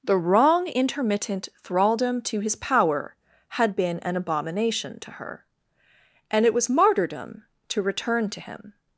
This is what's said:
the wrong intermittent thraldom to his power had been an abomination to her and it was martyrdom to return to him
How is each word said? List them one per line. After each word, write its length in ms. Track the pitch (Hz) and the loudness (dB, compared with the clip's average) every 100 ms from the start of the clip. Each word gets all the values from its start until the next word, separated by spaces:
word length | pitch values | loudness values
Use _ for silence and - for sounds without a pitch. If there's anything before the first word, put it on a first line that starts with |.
the 140 | - 190 | 0 0
wrong 500 | 165 202 285 339 359 | 4 4 6 4 0
intermittent 800 | - 262 285 233 202 - 196 - _ | 0 0 0 -2 -2 -2 -6 -8 _
thraldom 600 | - 180 202 226 247 247 | -2 2 2 2 0 -2
to 160 | 233 214 | -4 -4
his 160 | 214 | -4
power 600 | - - 254 175 147 - _ _ _ _ | -6 2 4 4 2 -4 _ _ _ _
had 260 | - 226 | 0 0
been 240 | 190 180 175 | 2 -2 -2
an 160 | 180 | -2
abomination 840 | 180 175 156 160 185 226 214 - - | -4 -2 -2 -2 -2 -2 -2 -8 -12
to 100 | - | -16
her 340 | - - - _ _ _ _ _ _ _ _ _ | -14 -12 -14 _ _ _ _ _ _ _ _ _
and 160 | 220 | 2
it 80 | 233 | 4
was 160 | 233 233 | 2 0
martyrdom 720 | 262 403 330 165 151 73 - _ _ _ | 4 4 4 -2 -4 -12 -16 _ _ _
to 140 | - | -2
return 480 | 190 196 - 233 208 | -2 -4 -2 0 -2
to 100 | - | -6
him 360 | - - 208 _ _ | -12 -16 -18 _ _